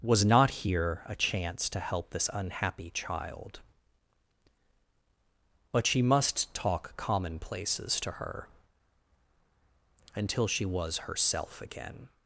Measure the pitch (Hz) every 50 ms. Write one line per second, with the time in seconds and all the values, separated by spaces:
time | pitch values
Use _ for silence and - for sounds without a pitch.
0 | - 113 117 104 101 104 113 123 135 131 - - - 104 90 85 82 85 85 -
1 | - - 104 - - - - 95 87 85 90 - - - - 98 - - 95 87
2 | - - - 107 - - - 104 95 90 - - 104 92 - - 90 85 - -
3 | - - 87 80 78 80 - - - - - - - - _ _ _ _ _ _
4 | _ _ _ _ _ _ _ _ _ _ _ _ _ _ _ _ _ _ _ _
5 | _ _ _ _ _ _ _ _ _ _ _ _ _ _ - 120 - - - 131
6 | 123 123 135 143 135 - - - - - - - - 101 90 82 - - - -
7 | - - 107 95 92 85 82 80 - - - 92 98 - - - 101 - - -
8 | - 95 - - - - - - - - - - _ _ _ _ _ _ _ _
9 | _ _ _ _ _ _ _ _ _ _ _ _ _ _ _ _ _ _ _ _
10 | _ - - 107 104 95 - 123 113 101 - - 107 95 90 90 85 80 80 -
11 | - - 87 - - - - 82 - - - - - - - - - - - -
12 | - - _ _ _